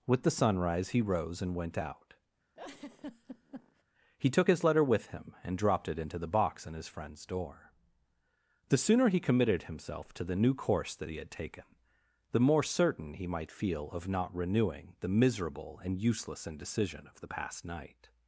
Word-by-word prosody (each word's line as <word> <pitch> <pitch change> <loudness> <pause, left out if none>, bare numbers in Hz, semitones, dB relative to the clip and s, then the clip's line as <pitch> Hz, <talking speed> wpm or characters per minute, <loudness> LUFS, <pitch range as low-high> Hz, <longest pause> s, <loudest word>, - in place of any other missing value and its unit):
With 125 0 +3
the 165 - +5
sunrise 90 - +1
he 120 - +3
rose 85 -4 -2
and 90 -1 -3
went 85 -1 -6
out. - - -7 2.0
He 135 - +2
took 180 +8 +4
his 180 -4 +5
letter 155 -2 +6
with 125 - +2
him, - - -14
and 90 +1 -4
dropped 105 +1 +1
it - - -4
into 80 +2 -6
the 85 - -6
box - - +1
in 80 - -10
his 80 - -10
friend's 75 -2 -13
door. 90 -2 -8 1.0
The 140 - +6
sooner 225 - +6
he 185 -3 +2
committed 125 -5 +3
himself - - -11
to - - -6
the 90 +1 -3
new 120 +6 +5
course - - -1
that 75 - -9
he 80 - -8
had - - -11
taken, - - -10 0.7
the 115 - +3
more 150 +3 +6
certain 80 - 0
he 90 0 -8
might 85 -4 -5
feel 75 0 -4
of 85 +1 -8
not 90 -2 -2
renewing 95 +3 -1
the 90 - -4
miserable 105 - +1
and 95 +1 -4
useless 115 0 -2
indecision 75 0 -4
of - - -24
the - - -13
past - - -7
night. 85 -5 -12
90 Hz, 180 wpm, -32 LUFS, 85-125 Hz, 2.0 s, letter